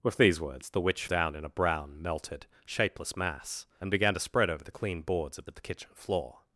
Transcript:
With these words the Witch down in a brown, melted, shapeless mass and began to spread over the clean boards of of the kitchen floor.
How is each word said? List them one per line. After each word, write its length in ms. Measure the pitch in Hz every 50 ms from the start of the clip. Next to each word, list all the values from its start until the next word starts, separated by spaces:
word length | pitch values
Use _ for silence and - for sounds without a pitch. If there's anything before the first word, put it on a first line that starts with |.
| -
With 140 | 120 -
these 240 | - 123 98 85 80
words 300 | 82 71 67 65 - -
the 100 | - 98
Witch 240 | 87 92 - - -
down 300 | - 92 85 82 80 76
in 100 | 76 78
a 60 | 78
brown, 500 | _ - 90 85 80 78 73 73 71 76
melted, 460 | 82 87 80 76 - - - - - _ _ - _
shapeless 500 | - - - 110 95 _ - 82 - -
mass 520 | - 92 87 78 - - - - - - _ _ _
and 120 | - 95
began 240 | 101 95 104 104
to 80 | 95 -
spread 280 | - - - 127 110 87
over 140 | 80 73
the 80 | - -
clean 320 | - - - 101 90 82
boards 340 | 78 - 92 87 78 71 -
of 120 | - -
of 120 | - -
the 40 | -
kitchen 300 | - - 90 - - - _
floor. 480 | - - - 98 87 67 62 - - _ _ _